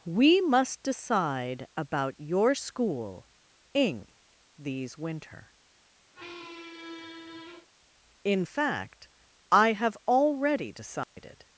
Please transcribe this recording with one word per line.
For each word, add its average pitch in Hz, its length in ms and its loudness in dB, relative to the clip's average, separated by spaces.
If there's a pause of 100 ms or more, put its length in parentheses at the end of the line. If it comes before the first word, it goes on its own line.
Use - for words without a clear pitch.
We 277 360 6
must 262 420 2
decide 139 840 -2 (100)
about 139 400 -2
your 190 380 2
school 120 720 -4 (460)
ing 175 340 0 (500)
these 131 400 -8
winter. 151 580 -10 (2750)
In 196 200 0
fact, 175 680 -6 (400)
I 220 240 8
have 214 240 0 (100)
already 269 640 2
decided - 800 -10 (120)